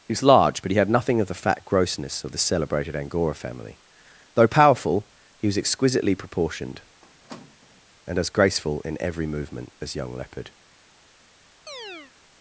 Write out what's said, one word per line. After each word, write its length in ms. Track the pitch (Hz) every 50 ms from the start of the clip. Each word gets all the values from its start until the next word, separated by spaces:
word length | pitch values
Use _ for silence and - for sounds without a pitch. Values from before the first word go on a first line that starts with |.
| _
He 60 | -
was 120 | 113 - 131
large, 380 | 139 135 110 82 76 69 -
but 100 | - 92
he 60 | 95
had 120 | 104 98 98
nothing 320 | 113 123 120 - 123 113
of 60 | 101
the 60 | 95 87
fat 320 | - - 104 - - -
grossness 580 | - 101 95 90 87 - - 71 65 - - -
of 80 | 73
the 60 | - -
celebrated 560 | - - 98 85 76 69 76 73 73 80 71
Angora 400 | 73 71 71 - 85 85 78 73
family; 440 | - - 62 62 62 55 55 - _ _ _ _ _ _ - - - - _ _
though 140 | - 117
powerful, 600 | 113 - 151 147 147 127 - - 73 82 104 104 _ _ _ _ _ _
he 100 | _ -
was 120 | 104 98 101
exquisitely 560 | - - - - 131 131 127 - - 101 95
proportioned, 640 | - - - - 95 82 78 - - 67 64 64 - - _ _ _ - - _ _ _ - - - - - - _ - _ _ _ _ _ _ _ _
and 100 | - 87
as 120 | 90 85 -
graceful 500 | - - 98 98 - - - 78 76 73
in 200 | - 80 78 -
every 240 | - 90 82 82 80
movement 460 | 76 76 73 73 - 67 62 62 64 _ _
as 140 | 76 69 -
young 200 | 76 67 64 62
leopard. 360 | 64 67 - - 65 62 - _ _ _ _ _ _ _ _ _ _ _ _ _ _ _ _ _ _ _ _ _ _ _ 640 571 508 453 403 359 320 285 262 _ _ _ _ _ _